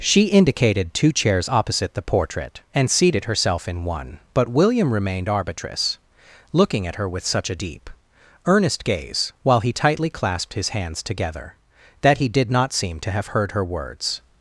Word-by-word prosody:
She 200 +1 +6
indicated 120 - +4
two 155 - +4
chairs 100 - +2
opposite - - 0
the - - -5
portrait, - - -3
and 130 -3 +2
seated 180 - +4
herself 90 -6 0
in 85 -1 -6
one, 80 -7 -8
but 125 -2 +2
William 165 - +3
remained 95 -2 -3
arbitress, 100 -3 -2 0.6
looking 170 - +2
at 85 - -8
her 100 - -3
with 90 -1 -7
such - - 0
a - - -6
deep, - - -10 0.6
earnest - - +3
gaze, - - -2
while 125 -3 +4
he 120 +1 -1
tightly 160 +4 +1
clasped 90 -9 -4
his 95 -4 -2
hands 85 -6 -5
together, - - -7 0.5
that 140 +1 +6
he 135 -3 +1
did 130 -1 +1
not 125 +1 +2
seem 85 -5 -2
to 90 - -6
have 100 +1 -4
heard 105 -2 -1
her 100 -3 -1
words. 90 -1 -5
110 Hz, 175 wpm, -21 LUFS, 90-140 Hz, 0.6 s, She